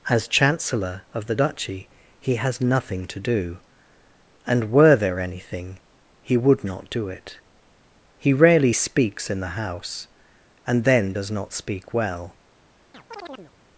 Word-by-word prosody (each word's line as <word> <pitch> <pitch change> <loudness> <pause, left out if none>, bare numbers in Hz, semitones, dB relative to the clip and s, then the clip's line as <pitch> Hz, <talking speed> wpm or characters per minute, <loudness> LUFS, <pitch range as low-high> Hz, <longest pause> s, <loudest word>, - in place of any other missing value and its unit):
As 115 -2 +1
Chancellor 115 - +1
of 115 -2 -7
the 115 - -2
Duchy 100 -9 -3 0.3
he 130 - -1
has 125 +1 -3
nothing 125 -8 -1
to 100 - -10
do, 95 -5 -3 0.9
and 120 -3 0
were 150 +3 +9
there 95 -6 -2
anything, 90 0 -9 0.4
he 125 - +1
would 135 +3 +3
not 95 -2 -9
do 115 -4 -4
it. 95 - -13 0.8
He 140 - +2
rarely 155 -4 +6
speaks 110 -2 0
in 100 -2 -4
the 90 - -6
House, 90 -1 -8 0.6
and 120 -1 0
then 120 -8 +3
does 100 +1 -6
not 100 -2 -7
speak 100 0 -8
well. 90 -7 -4
110 Hz, 135 wpm, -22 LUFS, 95-125 Hz, 0.9 s, were